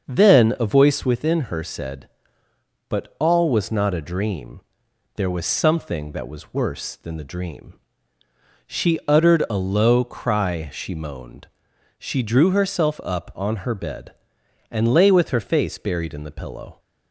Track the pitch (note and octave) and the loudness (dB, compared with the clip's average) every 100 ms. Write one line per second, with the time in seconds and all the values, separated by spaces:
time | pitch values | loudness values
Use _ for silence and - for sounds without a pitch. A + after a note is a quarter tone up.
0 | - B2+ G#3 C#3+ A2 - A2 C#3 C#3+ C#3+ | -4 4 8 8 6 2 2 6 6 4
1 | C3 A#2+ D#3 E3 B2+ E2 E2+ - C2+ C#2 | -2 0 0 -2 -2 -6 -6 -8 -8 -10
2 | - _ _ _ _ _ _ _ _ G#2 | -16 _ _ _ _ _ _ _ _ -6
3 | - _ D#3+ E3+ E3 A#2 - A2 G2+ F2 | -6 _ 0 2 2 0 0 -2 0 -2
4 | D2+ F2+ G#2+ E2+ A#1 B1 _ _ _ _ | -4 -4 -2 -4 -10 -18 _ _ _ _
5 | _ - F#2+ F2+ - - D#3 E3 - D#2+ | _ -4 -2 -2 -4 0 0 0 -4 -6
6 | D2+ D#2 B1 D#2 - C3+ A2 C#2+ - - | -6 -8 -10 -12 -8 -4 -4 -4 -12 -12
7 | F2 D#2+ C#2 F2+ F2+ D2 - - _ _ | -10 -8 -8 -6 -8 -8 -18 -20 _ _
8 | _ _ _ _ _ _ _ - E3+ E3 | _ _ _ _ _ _ _ -4 -2 -2
9 | - D3+ E3+ E3 - G2+ F#2 G2+ A2 B2 | 2 4 6 4 2 -2 0 2 4 2
10 | B2 - - G#2+ F#2+ E2+ D2+ - - E2 | 0 -6 -2 0 0 -2 -6 -10 -8 -6
11 | D2+ C2+ A#1+ A#1+ - _ _ _ _ _ | -6 -10 -14 -18 -20 _ _ _ _ _
12 | - C#3 G#2+ A#2+ F3+ F#3+ G3 - D3+ - | -6 -4 2 4 4 4 -2 0 -2 -2
13 | - F2+ - - G2+ A2 B2 G#2 D#2+ A#1 | -6 -6 -6 -6 -4 -4 -4 -4 -6 -8
14 | B1+ _ _ _ _ _ _ A2+ A#2 C#3+ | -14 _ _ _ _ _ _ -2 2 4
15 | G3+ F#3 E3 A#2+ - D#3+ E2+ - G2+ F2 | 6 4 2 -2 0 -2 -2 -4 -4 -2
16 | E2 D2+ D2+ - D2 A1+ A1+ - _ _ | -4 -6 -10 -8 -10 -10 -14 -18 _ _
17 | _ | _